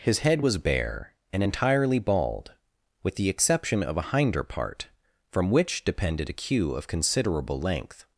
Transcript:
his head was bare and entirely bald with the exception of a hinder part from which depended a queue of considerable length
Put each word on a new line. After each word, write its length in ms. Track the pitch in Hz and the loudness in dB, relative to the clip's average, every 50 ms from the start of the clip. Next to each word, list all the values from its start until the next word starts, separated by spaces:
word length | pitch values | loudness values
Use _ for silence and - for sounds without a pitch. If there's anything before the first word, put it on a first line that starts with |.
| - | 0
his 160 | 120 107 - | 0 0 2
head 220 | - 151 165 147 | 2 2 2 2
was 200 | 143 135 107 85 | 2 0 0 0
bare 540 | - 76 69 64 58 57 - - - - _ _ _ _ | 0 0 0 2 0 -4 -6 -10 -12 -16 _ _ _ _
and 100 | - 95 | -2 0
entirely 600 | 101 101 98 - 131 131 135 139 139 131 131 123 | 0 0 0 0 2 2 2 2 2 2 2 0
bald 520 | 101 - 98 92 71 58 53 50 - - - _ _ _ _ _ _ _ _ _ | 2 2 2 2 2 0 -4 -6 -12 -16 -20 _ _ _ _ _ _ _ _ _
with 140 | - 101 - | -6 -6 -2
the 140 | - 101 95 | 0 0 0
exception 520 | 92 - - - 165 160 - - 120 104 | 2 2 2 2 2 0 0 -2 -2 0
of 140 | 90 64 78 | 0 0 -2
a 60 | 82 | -4
hinder 420 | 78 - - 139 147 123 - 73 - | -2 0 2 2 2 2 2 -2 -4
part 440 | - - 67 58 50 - - - - _ _ _ _ _ _ _ _ | -4 -4 -6 -6 -6 -6 -12 -16 -16 _ _ _ _ _ _ _ _
from 180 | - 98 90 95 | 0 2 2 4
which 360 | 110 151 180 - - - _ | 4 4 4 2 -4 -2 _
depended 420 | - 87 - 98 82 80 78 76 | -2 0 0 -2 -2 0 -2 -4
a 60 | - | -6
queue 400 | - - - - 135 120 87 73 62 | -6 -10 -6 -2 0 0 0 0 -2
of 140 | 69 - - | -4 -6 -4
considerable 720 | - 82 78 - - 131 117 107 82 76 65 69 71 67 | -2 -2 0 0 0 0 0 0 0 -2 -2 -2 -4 -2
length 440 | 76 92 87 67 50 - - - - _ _ | 0 -2 -2 -2 -4 -10 -18 -20 -20 _ _